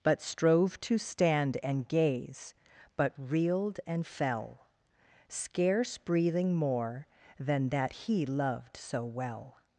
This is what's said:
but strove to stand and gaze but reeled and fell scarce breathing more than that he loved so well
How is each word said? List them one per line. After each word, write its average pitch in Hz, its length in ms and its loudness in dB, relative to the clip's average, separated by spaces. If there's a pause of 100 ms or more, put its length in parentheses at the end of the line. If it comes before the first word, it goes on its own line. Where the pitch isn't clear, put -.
but 156 180 4
strove 165 600 4
to 226 160 0
stand 151 640 2
and 135 260 -2
gaze 135 680 0 (420)
but 139 200 2
reeled 170 680 0
and 170 200 -2
fell 120 600 -4 (600)
scarce 190 720 -2
breathing 175 560 2
more 127 520 0 (320)
than 135 300 0
that 135 240 -2
he 196 340 -2
loved 135 520 -2
so 120 260 -6
well 120 560 -8 (180)